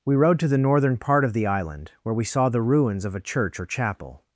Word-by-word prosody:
We 140 - +1
rode 160 +4 +4
to 165 - 0
the 140 -2 +2
northern 135 -1 +3
part 145 +5 +2
of 130 -5 0
the 110 -1 -1
island, 85 -6 -5
where 110 0 -4
we 115 0 -2
saw 130 +5 +1
the 120 -2 -1
ruins 115 -6 +1
of 100 - -6
a 100 - -8
church - - -4
or - - -8
chapel. 65 -2 -6
120 Hz, 260 wpm, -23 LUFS, 100-140 Hz, -, rode